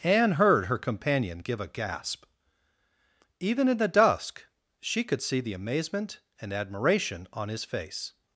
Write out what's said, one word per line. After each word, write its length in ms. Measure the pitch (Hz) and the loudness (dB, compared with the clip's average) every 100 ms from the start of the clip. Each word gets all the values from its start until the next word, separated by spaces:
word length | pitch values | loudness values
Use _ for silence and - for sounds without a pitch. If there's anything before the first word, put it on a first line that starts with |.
Anne 300 | 170 208 226 | 4 4 4
heard 320 | 156 208 131 | 4 6 6
her 120 | 92 120 | 4 -2
companion 600 | - 104 147 139 101 85 | -2 -2 0 0 0 -6
give 220 | 87 113 | -6 -6
a 80 | 90 | -6
gasp. 580 | - 104 87 - - _ _ _ _ _ _ _ _ _ _ _ _ | -6 -6 -6 -8 -10 _ _ _ _ _ _ _ _ _ _ _ _
Even 280 | 190 233 262 | -2 2 2
in 100 | 233 | 2
the 100 | 208 | 4
dusk 580 | 202 214 95 - - - _ _ _ | 6 6 4 -6 -14 -20 _ _ _
she 240 | - 220 | -4 -4
could 180 | 240 135 | -2 -2
see 180 | - 131 | 0 -2
the 140 | 117 | -2
amazement 680 | 92 101 147 160 202 214 - _ _ | -6 -4 -4 -2 -6 -6 -12 _ _
and 140 | 107 | -6
admiration 760 | 101 98 98 135 202 - 87 92 | -4 -4 0 2 2 0 -8 -10
on 160 | 113 104 | -8 -6
his 140 | 110 | -6
face. 500 | - 110 80 - - _ _ | -6 -6 -6 -12 -14 _ _